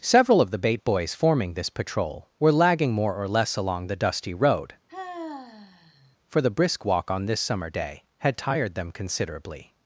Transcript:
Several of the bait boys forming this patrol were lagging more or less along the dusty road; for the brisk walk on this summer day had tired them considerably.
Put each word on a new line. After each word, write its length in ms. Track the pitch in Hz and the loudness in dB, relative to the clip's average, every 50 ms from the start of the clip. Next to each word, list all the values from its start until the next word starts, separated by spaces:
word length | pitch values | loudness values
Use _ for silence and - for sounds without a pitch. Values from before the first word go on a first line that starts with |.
| - | 2
Several 380 | - - 247 254 - 240 175 | 6 6 6 8 8 6 6
of 80 | 123 92 | 6 4
the 80 | 101 | 0
bait 260 | 98 92 113 117 117 _ | 0 0 0 0 0 _
boys 300 | - 101 92 85 - - | 0 0 0 0 -2 -4
forming 400 | - - 160 160 135 101 87 85 | 0 2 2 2 2 0 -2 -4
this 160 | 90 82 - | -6 -6 -6
patrol 580 | _ - - - - 110 90 78 73 87 - _ _ _ | _ -8 -8 -4 -4 -4 -4 -4 -6 -12 -16 _ _ _
were 120 | 151 156 | 2 4
lagging 400 | 151 151 170 180 175 151 156 131 | 6 6 4 4 4 2 0 0
more 220 | 110 104 104 104 90 | 0 0 0 0 -2
or 140 | 101 101 | -4 -4
less 280 | 98 104 113 110 - - | 0 2 0 0 0 -2
along 300 | 110 98 95 90 87 90 | -4 -2 -2 -4 -4 -4
the 100 | 90 101 | -6 -4
dusty 380 | 92 113 98 - - - 95 87 | 0 0 0 0 -2 -8 -8 -2
road; 400 | 90 127 143 113 80 - - - _ _ _ 330 370 381 359 359 339 330 320 294 269 254 240 220 214 208 190 185 175 165 165 _ _ _ _ _ _ _ _ | 2 2 2 2 2 -4 -10 -18 _ _ _ -14 -12 -12 -10 -10 -10 -10 -10 -10 -12 -16 -18 -20 -20 -20 -20 -20 _ _ -20 _ _ _ _ _ _ _ _
for 140 | - 160 | -2 0
the 80 | 131 123 | 0 0
brisk 340 | 101 - 175 170 - - | 2 2 0 0 0 -4
walk 300 | - 104 92 87 - - | 0 0 0 0 0 -2
on 160 | 95 95 98 | -4 -2 0
this 120 | 104 113 - | -2 -2 -2
summer 300 | - - 120 95 87 82 | -2 -2 -2 -2 -4 -4
day 320 | - 90 80 73 73 - _ _ _ _ | -6 -6 -6 -6 -10 -16 _ _ _ _
had 200 | - 143 127 - | -2 -2 -2 0
tired 340 | - 139 147 165 127 98 85 | -4 -4 -2 -2 -2 -4 -4
them 180 | 92 87 82 | -6 -8 -8
considerably. 800 | - - 98 92 - - 101 80 78 78 - 90 78 71 - _ _ _ _ | -8 -8 -8 -6 -4 -4 -4 -4 -6 -12 -12 -12 -14 -14 -16 _ _ _ _